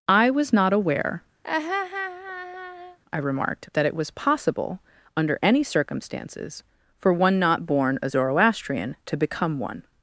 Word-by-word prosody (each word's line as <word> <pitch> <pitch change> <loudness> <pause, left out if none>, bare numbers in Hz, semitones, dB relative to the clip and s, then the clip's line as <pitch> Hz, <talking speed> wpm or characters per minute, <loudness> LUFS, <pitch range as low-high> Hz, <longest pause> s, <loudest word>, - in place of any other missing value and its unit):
I 215 +6 +7
was 290 0 0
not 195 -4 +5
aware," 170 -4 0 1.9
I - - -3
remarked," 140 -2 -3
that 150 - +3
it 150 - +1
was 155 -2 -4
possible 285 -9 -1 0.3
under 155 -2 0
any 235 - +5
circumstances 285 - -5 0.4
for 190 - +5
one 185 +2 +4
not 170 -2 +2
born 135 -3 +1
a - - -1
Zoroastrian 135 +12 +1
to 160 - -4
become 155 0 -2
one. - - -7
170 Hz, 130 wpm, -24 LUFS, 145-200 Hz, 1.9 s, I